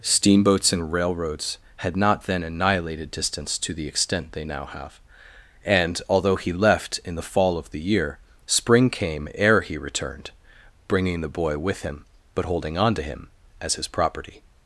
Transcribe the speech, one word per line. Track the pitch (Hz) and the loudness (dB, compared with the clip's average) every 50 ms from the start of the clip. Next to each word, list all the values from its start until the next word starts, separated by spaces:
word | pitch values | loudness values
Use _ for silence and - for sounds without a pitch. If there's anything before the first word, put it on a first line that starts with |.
Steamboats | - - - - - 101 101 101 101 101 98 95 - - - | 0 2 0 4 6 8 8 8 8 6 4 4 4 2 0
and | 87 82 78 | 0 -2 -2
railroads | 80 87 87 90 90 85 85 78 73 - - - - - - - - | 0 0 0 0 0 -2 -4 -4 -4 -6 -8 -10 -10 -10 -16 -20 -14
had | - - 92 80 | -6 -4 -2 0
not | 95 104 104 101 - - | 2 4 4 4 2 0
then | - 92 90 82 | -4 -2 -2 -2
annihilated | 80 82 82 92 95 98 92 82 82 80 78 80 73 | -6 -4 0 2 2 2 2 -2 -4 -8 -8 -8 -10
distance | - - 78 - - - 73 - - - | -8 -6 -6 -6 -6 -6 -8 -8 -6 -6
to | - - 85 | -6 -6 -6
the | 80 76 | -6 -6
extent | 71 - - - - 98 87 80 80 | -6 -2 -4 -2 -2 -2 -4 -4 -6
they | - 78 78 | -10 -10 -8
now | 78 73 69 71 | -6 -8 -8 -8
have, | - - 73 69 71 - - - _ - - - - - - - - _ - - | -10 -12 -14 -14 -14 -16 -20 -20 _ -20 -20 -20 -20 -20 -20 -20 -20 _ -10 0
and | 104 101 90 85 85 87 - - - | 4 4 4 4 2 -2 -6 -2 2
although | 98 95 87 98 95 | 2 2 4 2 0
he | 92 - 90 | 0 -2 -4
left | 85 90 104 107 95 85 - - - - - | 0 4 4 4 4 4 0 -8 -10 -8 -8
in | 92 85 | -8 -8
the | 80 | -8
fall | - - - 101 95 92 87 | -10 -2 0 2 2 2 2
of | 82 78 - | -2 -6 -8
the | - 78 | -12 -8
year, | 80 95 107 98 80 71 69 - - _ - _ _ | -2 0 0 0 0 -2 -6 -12 -20 _ -20 _ _
spring | - - - - - 117 120 127 123 | -2 -2 -2 4 6 6 6 6 4
came | - - 101 85 78 73 73 - - | 2 -2 -4 -4 -4 -6 -8 -10 -2
ere | - 101 107 110 98 | 2 4 4 4 4
he | 85 - 82 | 2 -2 -8
returned, | 73 71 71 - - 80 67 64 - - - - - _ - - - - - _ - _ | -6 -6 -6 -6 -6 -6 -6 -8 -12 -16 -18 -20 -20 _ -20 -20 -20 -20 -20 _ -20 _
bringing | - 98 92 92 90 85 85 | 0 0 2 2 0 -2 -2
the | 80 78 | -4 -6
boy | 65 85 82 78 73 | -4 -2 -2 -2 -2
with | 73 80 98 95 - - | -2 -2 -2 -4 -2 -6
him | 80 73 71 - _ _ _ _ _ _ | -8 -8 -10 -16 _ _ _ _ _ _
but | 92 87 | -4 -2
holding | 87 87 82 78 78 80 | -2 -4 -4 -4 -4 0
on | 87 104 117 107 | 2 2 2 2
to | - | 0
him | 73 71 64 - - - _ _ - - - - | -4 -6 -8 -10 -14 -18 _ _ -20 -20 -16 -12
as | - 80 - | -6 -6 -6
his | - - | -6 -6
property. | - - - 82 78 - 76 73 - - - _ _ _ _ _ | -6 0 0 0 0 0 -6 -14 -14 -18 -20 _ _ _ _ _